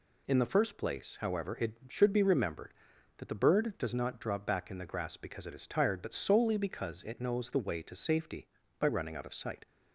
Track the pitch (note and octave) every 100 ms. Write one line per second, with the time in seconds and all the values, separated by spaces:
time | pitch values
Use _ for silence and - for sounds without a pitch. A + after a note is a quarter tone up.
0 | _ _ - C3 A#2+ G3 A3 - F2+ C#2
1 | - - G#2 F2 E2 A2+ A#2 A2+ B2 -
2 | G3+ G3+ G3 D#3+ F2+ D2+ - _ - -
3 | _ - - G#2 C#3 G3 A3 - A#2 A#2+
4 | B2 - A2+ G2+ G2+ F#2+ - F#2+ F2+ F#2
5 | D#2+ - - - F2 C#2+ - D#3 B2+ F#2
6 | - - - G#3+ A3+ G#3+ G3 - F2+ -
7 | - A#2 B2 B2 B2 C#3 G2 E2+ - F2
8 | - D#3+ - D#2 - _ _ _ D3+ G#2+
9 | D#2+ D#2 - - A#2+ - - _ _